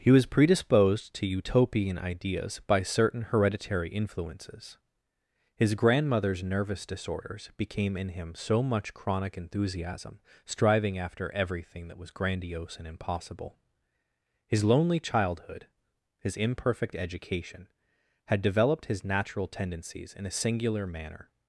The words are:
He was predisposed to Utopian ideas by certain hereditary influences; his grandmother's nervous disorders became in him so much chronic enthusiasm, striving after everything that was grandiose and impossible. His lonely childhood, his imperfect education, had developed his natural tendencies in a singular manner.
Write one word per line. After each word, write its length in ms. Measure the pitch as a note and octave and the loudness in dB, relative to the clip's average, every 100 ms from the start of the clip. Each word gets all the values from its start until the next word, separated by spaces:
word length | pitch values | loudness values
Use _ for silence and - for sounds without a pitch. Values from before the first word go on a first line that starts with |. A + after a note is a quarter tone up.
He 80 | B2 | 10
was 160 | C3 | 8
predisposed 880 | B2 - D#3 F#3 - A2+ G2 G#2 - | 6 4 6 4 6 6 6 4 -4
to 140 | - G2 | -6 -4
Utopian 720 | F#2+ - B2+ B2+ A2 F#2+ F2 | -4 2 4 4 2 -2 -2
ideas 600 | F2+ F2 G2 F2+ - - | -4 -4 -4 -4 -6 -10
by 160 | - G2 | 2 2
certain 400 | F#2 - A2+ A#2+ | 2 2 2 0
hereditary 720 | G#2+ A2+ G2+ G#2 - F#2+ E2+ | 0 4 4 2 -4 -4 -2
influences; 880 | G#2 G#2+ - E2 - - - - - _ _ _ _ _ _ _ _ | -4 -4 -4 -8 -10 -16 -16 -18 -20 _ _ _ _ _ _ _ _
his 160 | G#2+ | 0
grandmother's 680 | G#2 A#2 C3 D3+ A#2 G2 F2+ | 4 4 4 2 2 0 -2
nervous 440 | F#2 G2 G2+ G2 - | -2 -2 -2 -6 -6
disorders 640 | F#2 - E2 - G#2 - - | -10 -6 -8 -8 -14 -16 -8
became 400 | G#2+ - G2+ F#2 | -6 -2 -2 -2
in 100 | F#2+ | -6
him 260 | F2 E2 | -8 -10
so 300 | - - A2 | -12 0 0
much 300 | C3+ A2+ - | 2 -2 -4
chronic 420 | - - F#2+ F#2+ - | -8 -2 -2 -2 -8
enthusiasm, 840 | E2+ G2+ G2+ F#2 E2 - - - _ - - | -8 -2 -2 -4 -6 -8 -12 -18 _ -20 -14
striving 520 | - G#2+ A2 G#2 F#2 | 2 4 4 2 -4
after 320 | F2+ - F#2 | -6 -6 -6
everything 560 | G2+ F#2 F2+ E2 F2+ E2+ | -2 -2 -2 -8 -14 -14
that 80 | E2 | -14
was 140 | E2 | -16
grandiose 680 | - F#2+ F#2 F2 E2 E2+ - | -4 -2 -2 -4 -8 -8 -12
and 100 | D#2+ | -14
impossible. 680 | E2+ - E2+ - G2 - _ _ _ _ _ _ _ _ _ _ | -10 -4 -4 -6 -12 -12 _ _ _ _ _ _ _ _ _ _
His 160 | A2 | 2
lonely 380 | G#2 B2+ E3+ E3+ | 6 6 4 0
childhood, 680 | - A2+ F#2+ F2 - - - _ _ _ _ _ | 0 0 0 -2 -10 -16 -16 _ _ _ _ _
his 200 | G2+ G2 | -6 -2
imperfect 580 | A2 B2+ B2+ A#2 - E2 | -2 0 -2 -2 -6 -6
education, 720 | F2+ F2+ - F#2 - F#2 F2+ _ _ _ _ _ - | -8 -8 -6 -6 -6 -18 -20 _ _ _ _ _ -2
had 140 | G#2 | 0
developed 440 | G2+ G2 A#2+ D#3 - | 2 4 4 2 -2
his 180 | G2+ | -6
natural 440 | G2 G2 G2 - F#2 | -2 -2 -2 -6 -6
tendencies 680 | - F#2 E2+ - F2+ F2+ | -4 -6 -6 -10 -14 -14
in 120 | - G2 | -10 -8
a 60 | |
singular 560 | - A#2 A2+ A2+ G#2+ F#2+ | -2 -2 0 -2 -2 -4
manner. 420 | E2 D#2 E2 - _ | -8 -12 -14 -20 _